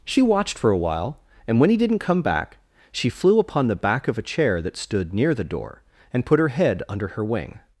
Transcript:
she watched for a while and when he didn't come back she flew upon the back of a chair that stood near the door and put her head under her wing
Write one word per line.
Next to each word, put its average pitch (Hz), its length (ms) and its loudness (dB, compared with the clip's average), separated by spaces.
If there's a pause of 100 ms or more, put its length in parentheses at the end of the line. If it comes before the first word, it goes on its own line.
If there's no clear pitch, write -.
she - 160 2
watched 208 360 2
for 113 140 2
a 95 60 2
while 85 420 -4 (280)
and 113 120 2
when 156 100 6
he 233 80 4
didn't 220 220 0
come 180 220 0
back - 360 -2 (340)
she - 180 -2
flew 196 300 4
upon 143 280 0
the 107 80 2
back 104 320 -2
of 107 100 -2
a 110 60 -8
chair 107 380 0
that 82 160 -6
stood 92 360 -4
near 139 200 0
the 104 100 -4
door 69 380 -8 (300)
and 123 140 -2
put 151 140 4
her 160 100 2
head 127 400 0
under 101 200 -4
her - 140 -6
wing 107 360 -4 (200)